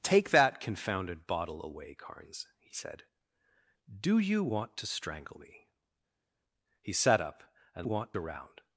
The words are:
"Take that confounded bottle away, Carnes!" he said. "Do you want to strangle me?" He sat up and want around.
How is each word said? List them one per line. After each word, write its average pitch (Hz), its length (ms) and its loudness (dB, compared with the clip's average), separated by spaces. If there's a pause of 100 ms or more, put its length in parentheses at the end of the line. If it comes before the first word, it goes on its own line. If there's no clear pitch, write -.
"Take 196 280 4
that 135 280 8
confounded 95 680 -4
bottle 82 360 -4
away, 76 320 -12
Carnes!" - 520 -16 (120)
he - 140 -20
said. - 300 -10 (960)
"Do 190 180 4
you 208 260 2
want 110 340 -2
to - 100 -8
strangle - 520 -8
me?" - 320 -20 (1120)
He 101 120 -8
sat 113 280 4
up - 320 -10 (220)
and 87 120 -6
want 107 340 -4
around. 80 460 -8 (140)